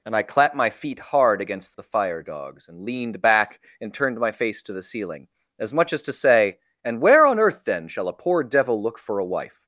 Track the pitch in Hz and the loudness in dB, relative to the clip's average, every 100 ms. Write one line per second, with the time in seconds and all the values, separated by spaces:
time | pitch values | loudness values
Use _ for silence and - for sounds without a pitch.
0 | 110 110 - - 143 139 117 - 147 123 | -2 -2 0 2 2 2 -2 -2 -10 -10
1 | - 143 123 98 98 95 - - - 110 | -2 2 4 2 -4 -8 -10 -18 -6 -2
2 | 95 82 80 76 69 71 - 85 101 127 | -2 -4 -8 -12 -12 -16 -20 -12 -8 -6
3 | 120 98 113 110 104 - _ _ 110 - | -8 0 2 4 2 -6 _ _ -10 -4
4 | 135 113 117 104 113 101 - 95 - 117 | -4 0 -4 -2 -4 -4 -10 -10 -8 -8
5 | 92 73 67 _ _ _ 110 147 170 151 | -8 -10 _ _ _ _ -4 0 0 -2
6 | - - 139 117 101 - _ _ 120 117 | -4 0 6 6 4 -2 _ _ -8 0
7 | 180 302 294 220 214 - - 90 80 - | 6 6 6 4 0 0 -4 -4 -4 -6
8 | 92 - 175 175 123 139 127 110 110 - | -6 -4 -2 -2 2 0 2 -2 -2 -6
9 | - 101 90 87 65 _ | -6 -4 -2 -4 -6 _